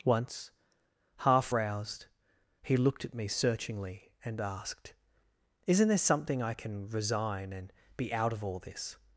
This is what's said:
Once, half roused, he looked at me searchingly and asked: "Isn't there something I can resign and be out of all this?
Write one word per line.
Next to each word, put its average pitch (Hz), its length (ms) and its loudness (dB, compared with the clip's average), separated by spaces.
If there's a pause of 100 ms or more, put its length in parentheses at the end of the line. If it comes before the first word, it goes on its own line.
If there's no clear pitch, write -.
Once, 120 460 0 (640)
half 131 360 4
roused, 104 540 -2 (580)
he 131 140 4
looked 131 260 4
at - 120 -10
me 110 120 -4
searchingly 104 880 -2 (100)
and 113 160 -6
asked: 98 540 -8 (720)
"Isn't 202 220 6
there 214 80 4
something 147 440 2
I 113 120 -2
can 101 340 -6
resign 107 640 -2
and 95 220 -12 (240)
be - 160 -4
out 113 200 0
of 107 120 -6
all 92 160 -4
this? - 380 -12 (180)